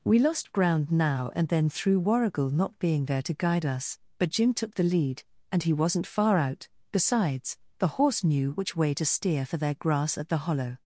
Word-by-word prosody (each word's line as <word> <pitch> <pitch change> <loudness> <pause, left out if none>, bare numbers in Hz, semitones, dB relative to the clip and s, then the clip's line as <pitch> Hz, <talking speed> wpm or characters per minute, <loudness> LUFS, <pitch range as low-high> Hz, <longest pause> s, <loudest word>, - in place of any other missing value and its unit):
We 220 - +5
lost 305 +7 +1
ground 170 -6 +1
now 145 -7 +1
and 170 -1 +1
then 155 -1 +2
through 195 +5 +1
Warrigal 205 - +1
not 190 +9 -1
being 160 -7 0
there 135 -1 -1
to 165 - -4
guide 170 +1 0
us, 130 -1 -3 0.2
but 180 - +1
Jim 225 +9 +3
took 225 -2 -5
the 180 - +1
lead 160 -7 0 0.3
and 180 -2 +1
he 165 0 +1
wasn't 170 +3 0
far 210 -2 +2
out; 135 -5 -2 0.2
besides, 180 - +1 0.2
the 185 - +3
horse 270 - +1
knew 140 -4 +1
which 195 +6 -4
way 155 -3 +1
to 160 - -2
steer 150 -3 +1
for 155 +6 -4
their 145 -1 -2
grass 155 +1 0
at 150 +2 -7
the 165 - +1
Hollow. 140 -5 -3
165 Hz, 210 wpm, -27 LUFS, 145-190 Hz, 0.3 s, We